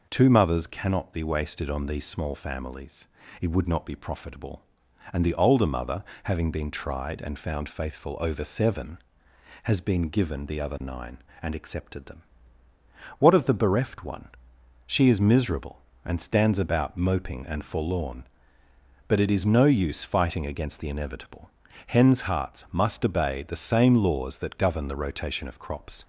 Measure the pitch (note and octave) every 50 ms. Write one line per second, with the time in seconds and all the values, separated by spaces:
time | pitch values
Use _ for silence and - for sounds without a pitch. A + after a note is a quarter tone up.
0 | _ _ - - B2+ C3 B2 A2+ G2 E2 E2+ E2 D#2+ - - - - F#2+ F#2+ F2+
1 | - - _ E2 D#2+ D#2 D#2 D2+ D#2 - - - D#2+ C#2+ C#2+ D2 C#2+ C#2+ D2+ D2
2 | - - - - D#2 D2 C#2+ - - D2 C2+ C2 B1+ B1+ B1+ C2+ C#2 - - -
3 | - _ _ _ - - - - - E2+ E2 F#2 E2+ F2 E2+ D#2+ - - D2 -
4 | - - D2+ - - D2+ C#2+ C#2+ C#2 C#2 C#2+ - _ _ _ _ _ _ _ _
5 | - - - F2 E2+ E2+ - D#2+ F2+ A2+ C3+ B2 G#2+ D#2 C2 B1 B1 B1 C#2 G2+
6 | - - - - - - F#2+ E2+ E2 D#2+ D2 D#2+ D2+ D2+ - - - D2+ C2+ C2
7 | C2 D2+ E2 - - D2 D2 - - - D#2 D2 D2 - - - D#2+ D#2 - -
8 | - D2 D2 - E2 E2 D#2 C#2+ D2 - - - G#2+ A2+ G#2 - - D2+ E2 -
9 | _ _ _ _ _ _ _ _ _ - - - - - G#2+ F2 - - F#2+ F2
10 | E2+ D#2 - G#2 F#2+ D2+ D2+ C2+ C#2+ D2 D#2 D2+ D2 C#2+ C#2+ C#2 C2+ C2 B1+ B1
11 | A#1+ A#1+ B1 - _ _ - - - D#2+ D#2 D#2+ - - - E2 - - - -
12 | C#2 - D#2 D#2+ _ _ _ _ - - _ _ _ _ _ _ _ _ _ -
13 | - - - _ C3+ D#3+ F#3 E3+ B2+ - A#2 F#2+ A2+ G2 F#2+ A#2 C3 - - -
14 | - D2 - - - - - - - - _ _ _ _ _ _ _ - - -
15 | C3+ C3 A#2 F#2 G2+ G2+ A#2 C3 B2 - E2+ C2+ B1+ C2 - _ _ _ _ _
16 | _ - F2 E2+ - - - G#2+ G#2+ G#2+ G2+ G2 F#2 E2 F2 D#2+ C#2+ C2+ - F2
17 | F2+ F#2 F#2 F#2 - - - B1+ B1+ - D2+ D2+ - - - E2 D#2 E2 F#2 F2
18 | D#2 C2 B1 B1+ B1+ _ _ _ _ _ _ _ _ _ _ _ _ _ _ _
19 | _ _ A2 G2+ G#2 G2 G#2 G2 F2+ G#2 A2 A#2+ C3+ D3 C#3+ G#2 F2+ D2+ C2 -
20 | - - - F#2 F2 E2+ - F2+ D2 D2 C#2+ E2 D#2 D2 - - D#2+ D2 C#2+ D2
21 | D2 C#2 C#2+ C#2+ - _ - - - - _ _ _ _ - - - - - A#2
22 | B2+ C3 C3 B2 - G2+ F2+ D2+ C2+ - - - - - - F2+ G2+ G#2+ - -
23 | - A2 E2+ F2+ D#2 C#2+ C2+ C#2 D2 - E2 - - - A#2 A2+ B2 B2+ B2 A#2
24 | G2+ F2+ D#2 C2+ C2 C#2 - - - D#2 - - G2 F2+ D2+ D#2 D2 C#2 C#2 C#2+
25 | D2 C#2 - - - D2+ C#2+ - C#2 C2 - - - - D#2 D2 - - - -
26 | -